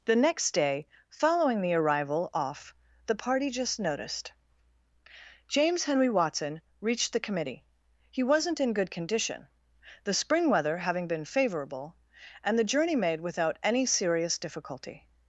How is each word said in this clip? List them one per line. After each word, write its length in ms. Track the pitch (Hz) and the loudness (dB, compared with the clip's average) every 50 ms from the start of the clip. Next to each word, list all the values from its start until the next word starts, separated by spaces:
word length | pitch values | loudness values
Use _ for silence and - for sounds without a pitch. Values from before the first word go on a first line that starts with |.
| _ | _
The 100 | - 226 | 4 4
next 380 | 233 262 320 339 - - - - | 4 4 4 2 0 -4 0 2
day 320 | 180 147 143 139 143 151 _ - - _ _ | 2 2 2 0 -4 -6 _ -20 -20 _ _
following 500 | - - 294 311 339 349 330 269 233 208 | -4 0 2 2 4 4 4 2 2 2
the 140 | 185 175 175 | 0 2 2
arrival 560 | 165 156 151 147 147 147 139 147 160 180 - - | 2 4 4 2 2 0 0 -2 -2 -2 -2 -2
off 400 | 165 143 131 143 - - - - _ _ _ _ _ _ | -2 -2 -2 -4 -10 -16 -20 -20 _ _ _ _ _ _
the 80 | - 220 | -4 -2
party 380 | 214 - 247 262 269 285 285 | -2 0 -2 0 0 0 -2
just 280 | 240 254 254 233 - - | -4 -4 -4 -4 -4 -2
noticed 520 | 202 165 143 - 113 - - - - - - _ _ _ _ _ _ _ _ _ _ _ _ _ _ - - - - - - - _ | -2 -2 -2 -4 -6 -8 -8 -10 -10 -14 -18 _ _ _ _ _ _ _ _ _ _ _ _ _ _ -20 -20 -20 -20 -20 -20 -20 _
James 360 | _ - 269 302 330 359 339 - | _ 2 2 4 4 2 0 0
Henry 260 | 294 285 262 262 254 | 0 2 4 4 4
Watson 520 | 220 185 165 156 - - 156 147 151 160 _ _ _ _ | 4 2 2 2 0 -4 -4 -4 -6 -8 _ _ _ _
reached 320 | 202 220 240 233 - - - | -2 -2 -2 -2 -2 -2 -2
the 60 | 226 | -4
Committee. 440 | - - 202 175 151 131 120 - _ _ _ _ _ _ _ _ _ _ | -2 -2 -2 -2 -2 -4 -8 -12 _ _ _ _ _ _ _ _ _ _
He 140 | - 262 254 | -4 -2 2
wasn't 360 | 240 294 311 311 349 320 - | 2 2 2 2 0 0 0
in 140 | 277 240 214 | 0 0 2
good 160 | 202 190 180 | 0 -2 -2
condition, 580 | - 175 170 160 214 226 - - - - - _ _ _ _ _ _ _ - - - - _ | -4 -8 -4 -2 -2 -2 -2 -4 -6 -10 -12 _ _ _ _ _ _ _ -20 -20 -20 -8 _
the 100 | 202 196 | -2 -2
spring 340 | - - _ 302 330 349 302 | -2 0 _ 2 2 4 4
weather 300 | 214 165 147 151 160 180 | 4 4 2 2 -2 0
having 280 | 175 180 170 180 180 | -2 -2 -2 -2 -2
been 200 | 165 170 160 151 | -2 -4 -4 -4
favorable, 720 | - - 269 269 240 180 151 139 - 139 131 139 160 - _ _ _ _ - - - - - | -2 0 0 2 2 0 -4 -6 -6 -8 -10 -10 -12 -16 _ _ _ _ -20 -20 -20 -20 -6
and 160 | - 202 220 233 | -2 0 2 2
the 60 | 226 | 2
journey 320 | 208 247 285 320 349 320 | 2 2 2 2 2 2
made 240 | 254 190 170 160 156 | 0 2 0 -2 -2
without 380 | 165 175 - 185 165 160 - - | -4 -6 -2 0 0 0 -2 0
any 220 | - 208 233 254 262 | -2 0 0 2 0
serious 540 | 226 - - 202 175 170 165 165 170 - - | 0 0 0 2 0 0 0 0 -2 -4 -6
difficulty. 680 | - 156 - 160 - - 139 127 - 135 131 165 _ _ _ _ _ | -6 -10 -10 -10 -10 -10 -12 -12 -12 -16 -16 -16 _ _ _ _ _